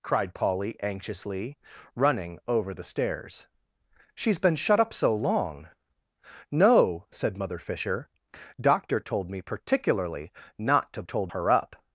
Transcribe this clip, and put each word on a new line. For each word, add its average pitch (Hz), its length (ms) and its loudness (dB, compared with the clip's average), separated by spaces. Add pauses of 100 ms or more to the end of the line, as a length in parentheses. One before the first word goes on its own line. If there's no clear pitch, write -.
cried 104 300 0
Polly 101 460 -2
anxiously, 101 800 -6 (340)
running 110 540 0
over 107 260 0
the 90 100 -10
stairs. - 640 -6 (680)
"She's 208 240 0
been 170 160 4
shut 208 240 4
up - 160 0
so 117 200 2
long!" 104 540 -2 (800)
"No," 147 640 4
said 104 260 -2
Mother 90 220 -4
Fisher. 98 500 -4 (500)
"Doctor 139 400 2
told 98 300 -4
me 95 140 -6
particularly 95 880 -2 (260)
not 131 360 2
to 104 100 -6
told 95 300 -4
her 90 260 0
up. - 240 2 (180)